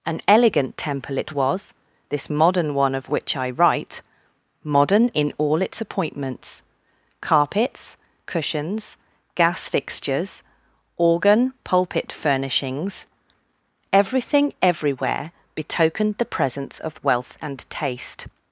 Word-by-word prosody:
An 160 0 -4
elegant 210 - +5
temple 140 -2 -4
it 155 - -5
was, 140 +6 -1 0.3
this 145 0 -5
modern 160 0 +3
one 140 -1 +2
of 135 0 -6
which 150 - -1
I 130 -1 -2
write 125 - +1 0.6
modern 155 +11 +4
in 150 -5 0
all 150 +2 +1
its 190 +3 -3
appointments. 145 - -5 0.6
Carpets, 165 - 0 0.3
cushions, 170 +6 -3 0.4
gas - - +2
fixtures, - - -2 0.5
organ, 205 +9 +4
pulpit 180 0 0
furnishings, 135 +5 -1 0.9
everything 260 +8 +3
everywhere 155 -2 0 0.2
betokened 165 +7 0
the 240 - -3
presence 135 +1 -2
of 160 -1 -9
wealth 125 -3 0
and 140 -3 -4
taste. 130 -4 -5
155 Hz, 105 wpm, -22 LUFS, 140-195 Hz, 0.9 s, elegant